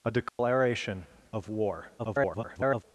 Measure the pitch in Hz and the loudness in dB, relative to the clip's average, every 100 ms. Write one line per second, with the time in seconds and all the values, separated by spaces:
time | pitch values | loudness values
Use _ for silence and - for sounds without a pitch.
0 | 123 120 - - 120 127 127 117 - 95 | 0 0 -2 0 2 4 4 2 -4 -6
1 | 85 - - 113 104 107 104 82 - - | -10 -20 -8 -8 -6 -2 0 -2 -10 -6
2 | 113 104 139 - - - 135 120 - | -2 2 0 0 -8 0 0 0 -2